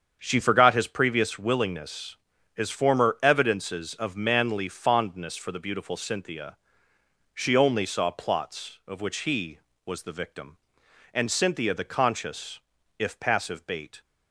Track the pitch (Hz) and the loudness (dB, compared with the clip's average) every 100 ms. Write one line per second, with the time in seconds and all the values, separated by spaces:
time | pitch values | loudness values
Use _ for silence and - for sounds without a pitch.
0 | _ _ - 123 120 113 123 117 110 - | _ _ -2 2 4 8 8 8 -2 0
1 | 131 117 104 - 104 127 104 85 73 - | 0 2 0 -2 -2 0 0 -4 -10 -12
2 | - - _ _ _ - 107 - 135 131 | -14 -16 _ _ _ -6 -6 0 2 6
3 | 117 - 139 143 120 101 - 87 85 - | 4 4 4 4 4 0 -4 -8 -8 -8
4 | 110 95 107 120 120 104 95 - 131 120 | -8 -2 2 2 2 -2 -6 -2 2 2
5 | 107 90 82 - - 90 95 98 - 90 | 2 -6 -10 -8 -10 -8 -8 -8 -6 -8
6 | - 104 92 80 73 - _ _ _ _ | -6 -8 -8 -12 -12 -16 _ _ _ _
7 | _ _ _ - - 127 139 113 95 - | _ _ _ -8 2 4 4 2 -2 0
8 | 87 - - 87 71 - - - - 95 | -2 -2 -2 -2 -2 -12 -16 -18 -14 -8
9 | 101 - 156 127 82 76 _ _ - 90 | -6 -6 -4 -4 -6 -12 _ _ -10 -8
10 | - 80 82 - 69 - _ _ _ _ | -8 -10 -10 -10 -16 -20 _ _ _ _
11 | - 123 117 - 185 165 110 90 90 - | -8 -4 -2 0 0 0 -2 -2 -4 2
12 | 123 113 85 - - - _ _ _ _ | 2 2 -8 -12 -14 -18 _ _ _ _
13 | 104 - 127 107 - 82 - 85 76 - | -6 -2 0 0 -2 -10 -8 -8 -8 -20
14 | _ _ _ | _ _ _